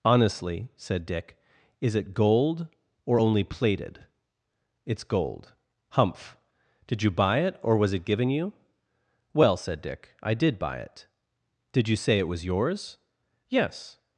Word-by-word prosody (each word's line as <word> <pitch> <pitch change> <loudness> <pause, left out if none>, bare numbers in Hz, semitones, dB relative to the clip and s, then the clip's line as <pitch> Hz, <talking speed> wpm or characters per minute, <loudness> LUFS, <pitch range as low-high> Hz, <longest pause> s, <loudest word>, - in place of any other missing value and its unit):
"Honestly," 110 -3 +3
said 90 -3 -5
Dick. 85 -1 -7 0.4
"Is 115 -4 0
it 100 -2 -2
gold, 130 - +3 0.4
or 120 -1 +4
only 110 -3 +4
plated?" 105 +1 -2 0.8
"It's - - -4
gold." - - -3 0.4
"Humph! - - 0 0.5
Did 110 -3 -3
you 105 - +4
buy 95 +1 +3
it, 185 +1 -1
or 115 -1 +4
was 105 -2 +2
it 90 -4 -3
given 120 +5 +1
you?" 165 +9 -1 0.8
"Well," - - +6
said - - -7
Dick, - - -11
"I 110 - +1
did 145 +2 +2
buy 65 -8 -5
it." - - -15 0.7
"Did 125 -4 +2
you 110 - +3
say 110 +1 +3
it 95 - +1
was 85 0 -6
yours?" 130 - -2 0.5
"Yes." - - -1
110 Hz, 150 wpm, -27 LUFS, 95-125 Hz, 0.8 s, Well